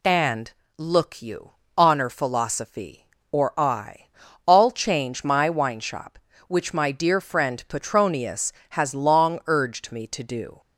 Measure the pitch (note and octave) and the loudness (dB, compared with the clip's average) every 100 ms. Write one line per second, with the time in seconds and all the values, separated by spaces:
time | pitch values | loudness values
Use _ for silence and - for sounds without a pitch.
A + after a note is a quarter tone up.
0 | F#3+ F3+ D3 A2+ A2+ _ _ - D#3+ F3 | 2 0 0 -4 -10 _ _ -12 0 0
1 | D#3 - A2+ G2+ - _ _ - E3+ D3 | 0 -12 -14 -14 -16 _ _ 4 4 4
2 | B2 - C3+ B2 A2+ - A2+ - F2 B1 | -2 -4 -2 -2 -2 -4 -8 -10 -14 -16
3 | _ _ _ D3 C#3 - C#3+ A2+ G2 - | _ _ _ -2 0 0 0 -2 -8 -18
4 | _ _ - _ - F#3 A#3 - - D#3+ | _ _ -20 _ 6 8 8 0 -2 -2
5 | C3 B2+ C#3+ C#3 D3+ D#3+ C3+ A2 - - | -2 -6 0 2 2 0 -2 -4 -10 -12
6 | - - _ _ _ F3+ - D#3+ D3 C#3 | -14 -20 _ _ _ -4 -2 -2 -2 0
7 | E3 F#3+ - F3 C3+ A#2+ - C#3+ - G#3+ | 0 0 -2 -2 -2 -4 -10 -10 0 2
8 | G3+ D3 A2+ F2+ - _ _ - C#3+ C#3 | 2 0 -6 -6 -8 _ _ -4 -4 0
9 | C#3+ D#3 E3 E3+ - D3+ B2+ A2 - A#2 | 4 4 4 0 -2 0 0 -6 -12 -12
10 | A2+ - A#2+ A#2 G2+ - _ | -10 -12 -8 -8 -8 -14 _